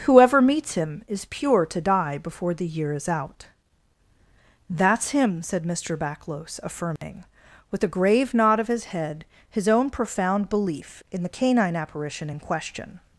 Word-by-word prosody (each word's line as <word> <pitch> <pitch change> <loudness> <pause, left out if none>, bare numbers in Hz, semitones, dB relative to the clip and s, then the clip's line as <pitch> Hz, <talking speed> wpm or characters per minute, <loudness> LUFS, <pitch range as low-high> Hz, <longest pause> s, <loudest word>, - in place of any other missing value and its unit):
Whoever 260 0 +9
meets 285 +4 +3
him 160 +2 -4
is 200 -2 -6
pure 270 - +2
to 175 - -5
die 175 -5 +1
before 170 +3 -5
the 180 - -5
year 160 -3 -4
is 145 +2 -6
out." 160 -6 -4 1.2
"That's 190 +5 +2
him," 240 -13 +1
said 180 0 -3
Mister 170 -1 -4
Backlos, 155 0 -8
affirming, 175 +3 -8 0.5
with 195 - -6
a 215 - 0
grave 220 +8 +3
nod 220 -1 +5
of 225 - -2
his 235 -1 -2
head, 160 -3 -7 0.2
his 215 -2 -4
own 240 +6 +4
profound 200 -4 -1
belief 200 -9 -4
in 190 - -6
the 180 - -4
canine 235 -6 +2
apparition 150 -1 -7
in 150 0 -10
question. 180 +4 -7
185 Hz, 160 wpm, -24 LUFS, 160-220 Hz, 1.2 s, Whoever